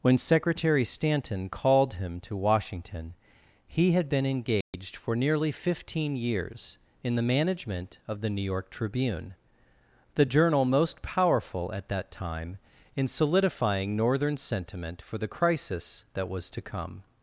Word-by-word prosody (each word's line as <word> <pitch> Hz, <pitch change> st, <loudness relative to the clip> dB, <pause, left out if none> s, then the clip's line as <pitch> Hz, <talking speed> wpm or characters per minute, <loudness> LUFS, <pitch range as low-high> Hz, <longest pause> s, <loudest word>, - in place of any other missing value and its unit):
When 130 Hz, 0 st, +6 dB
Secretary 160 Hz, -1 st, +4 dB
Stanton 120 Hz, -9 st, -1 dB
called 135 Hz, -1 st, +4 dB
him 90 Hz, -1 st, -7 dB
to 90 Hz, +3 st, -8 dB
Washington 95 Hz, -5 st, -1 dB, 0.5 s
he 175 Hz, +2 st, +3 dB
had 175 Hz, -5 st, +2 dB
been 135 Hz, -2 st, +2 dB
engaged 110 Hz, -8 st, -2 dB
for 115 Hz, -, -3 dB
nearly 150 Hz, +5 st, +2 dB
fifteen 160 Hz, -3 st, -2 dB
years 115 Hz, -7 st, -4 dB, 0.2 s
in 120 Hz, -1 st, 0 dB
the 120 Hz, -, +1 dB
management 125 Hz, -, -1 dB
of 110 Hz, -1 st, -6 dB
the 110 Hz, +1 st, -2 dB
New 100 Hz, -1 st, -3 dB
York 95 Hz, 0 st, -4 dB
Tribune, 110 Hz, -5 st, -3 dB, 0.8 s
the 145 Hz, -, +6 dB
journal 145 Hz, +1 st, +5 dB
most 140 Hz, +6 st, +2 dB
powerful 110 Hz, -, +1 dB
at 100 Hz, 0 st, -8 dB
that 95 Hz, -1 st, -4 dB
time 85 Hz, +1 st, -7 dB, 0.4 s
in 135 Hz, -1 st, +1 dB
solidifying 135 Hz, -, +2 dB
Northern 135 Hz, +6 st, +1 dB
sentiment 90 Hz, -7 st, -3 dB
for 110 Hz, -, -8 dB
the 110 Hz, -, -4 dB
crisis 105 Hz, -, +1 dB
that 95 Hz, -1 st, -3 dB
was 95 Hz, -1 st, -3 dB
to -, -, -7 dB
come. -, -, -9 dB
115 Hz, 145 wpm, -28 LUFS, 95-145 Hz, 0.8 s, When